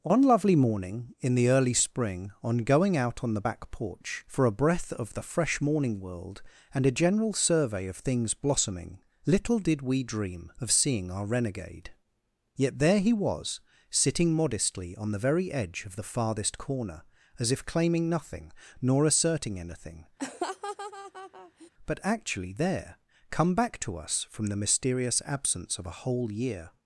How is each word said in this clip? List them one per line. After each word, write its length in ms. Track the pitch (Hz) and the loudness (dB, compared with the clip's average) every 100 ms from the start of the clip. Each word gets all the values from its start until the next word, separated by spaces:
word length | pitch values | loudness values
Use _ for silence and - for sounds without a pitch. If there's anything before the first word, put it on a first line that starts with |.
One 200 | 151 220 | 4 6
lovely 320 | 277 226 202 | 8 6 6
morning, 580 | 165 123 104 92 110 120 - | 6 6 2 -4 -8 -10 -4
in 160 | 135 | 2
the 140 | 123 120 | 4 6
early 260 | 131 127 | 6 4
spring, 560 | 117 - - 110 90 98 - | 2 0 0 -2 -2 -8 -8
on 240 | 117 120 | -2 0
going 320 | 113 139 196 165 | 4 4 4 2
out 260 | 123 - | 0 -2
on 120 | 120 | -2
the 120 | 107 | 0
back 280 | 117 - - | -2 -4 -12
porch 500 | - 110 - - - - | -8 -8 -8 -10 -12 -6
for 160 | - | 2
a 80 | 127 | 2
breath 400 | 101 147 175 - | 4 2 2 -2
of 220 | - 110 | -6 -6
the 120 | - - | -8 -4
fresh 340 | - 147 - | -2 0 0
morning 380 | 143 151 135 101 | 0 2 0 -2
world 420 | 95 87 92 98 - - _ | -6 -10 -10 -14 -18 -20 _
and 140 | 135 135 | 2 2
a 60 | |
general 400 | 123 170 214 220 | 4 2 4 0
survey 560 | 190 - 165 135 101 95 | 0 2 4 2 -2 -6
of 80 | - | -6
things 360 | - 123 113 | -2 0 0
blossoming, 720 | - 139 135 - 90 85 92 _ _ - | 0 0 0 0 -4 -10 -16 _ _ 2
little 320 | 202 - 233 | 2 4 0
did 240 | 175 151 | 2 -2
we 220 | 127 131 | 0 0
dream 480 | 120 107 98 87 82 - | 0 -4 -4 -6 -14 -10
of 100 | 113 | 0
seeing 400 | - 147 117 90 | 2 2 0 -2
our 160 | 92 104 | -6 -2
renegade. 640 | 123 117 98 87 87 - - _ _ _ _ _ | 0 -2 -4 -12 -14 -18 -20 _ _ _ _ _
Yet 240 | - 131 127 | -2 -2 2
there 220 | 151 208 | 4 4
he 120 | 196 | 4
was, 460 | 226 160 82 - - _ _ _ | 2 0 -2 -6 -10 _ _ _
sitting 440 | - 143 - 170 | 0 0 2 2
modestly 600 | 160 156 110 - - 90 | 2 0 0 -2 -4 -10
on 160 | 92 107 | -6 -4
the 140 | 101 | 0
very 260 | 123 165 185 | 0 0 0
edge 340 | 139 92 - | -4 -4 -8
of 120 | 101 101 | -10 -12
the 80 | |
farthest 540 | 104 123 113 107 101 - | -8 -2 -2 -2 -4 -6
corner, 440 | - 131 110 80 - _ _ - | -6 -4 -6 -8 -18 _ _ -4
as 140 | 117 | 0
if 140 | 131 | 0
claiming 440 | - 165 170 170 165 | 0 0 2 2 0
nothing, 440 | 165 - - 80 - - - | -2 -4 -14 -14 -20 -20 -2
nor 240 | 127 135 | 2 4
asserting 540 | 151 - 165 160 117 95 | 4 4 2 0 -4 -8
anything, 480 | 87 82 - 82 80 _ 269 - 311 381 403 403 403 392 392 381 381 381 370 _ 330 _ - | -10 -12 -14 -18 -20 _ -12 -6 -8 -8 -12 -10 -14 -14 -18 -18 -18 -20 -20 _ -20 _ -8
but 120 | 151 | -4
actually 500 | 185 220 - 104 90 | -2 -4 -4 -6 -8
there, 460 | 101 175 135 - - _ _ _ | -2 -2 -2 -6 -20 _ _ _
come 240 | - 170 | 0 2
back 240 | 180 - - | 2 -2 -4
to 180 | - 82 | -8 -8
us 280 | 78 - | -6 -6
from 240 | - - 104 | -6 -6 -4
the 80 | 101 | -2
mysterious 680 | 104 - 131 127 123 - | 0 0 0 -2 0 -2
absence 540 | - 139 - 92 82 - | -2 -4 -2 -4 -6 -8
of 80 | 87 | -8
a 180 | - | -8
whole 260 | 127 123 117 | -4 -2 -2
year. 420 | 104 127 95 82 _ | -2 -4 -6 -12 _